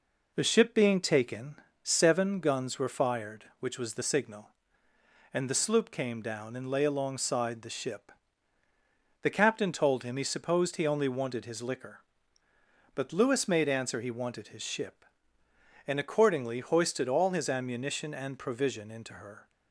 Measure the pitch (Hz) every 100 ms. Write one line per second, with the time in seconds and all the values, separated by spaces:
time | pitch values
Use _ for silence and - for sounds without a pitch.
0 | _ _ _ - - - 233 - 202 190
1 | - 147 120 104 135 151 _ _ - -
2 | 165 160 190 196 156 135 127 - 127 -
3 | 127 120 107 107 - _ 127 - 117 120
4 | - 147 123 104 107 _ _ _ _ _
5 | _ _ _ 131 131 135 - 226 220 -
6 | 127 113 110 107 110 123 131 139 147 143
7 | 135 131 - 131 120 117 113 - 131 104
8 | _ - _ _ _ _ _ _ _ _
9 | _ _ 151 - 214 214 196 - 147 131
10 | 123 131 135 - - 175 175 - 151 147
11 | 139 127 131 120 117 110 120 127 104 107
12 | _ _ _ _ _ _ _ _ _ -
13 | 131 165 254 262 - 165 143 135 127 123
14 | 123 117 123 117 101 110 - - 107 _
15 | _ _ _ _ _ _ _ - - 139
16 | 139 - 220 160 117 120 - 165 170 -
17 | 127 139 185 180 135 131 127 120 139 -
18 | 156 143 135 131 143 117 139 113 104 113
19 | 110 101 101 104 _ _ _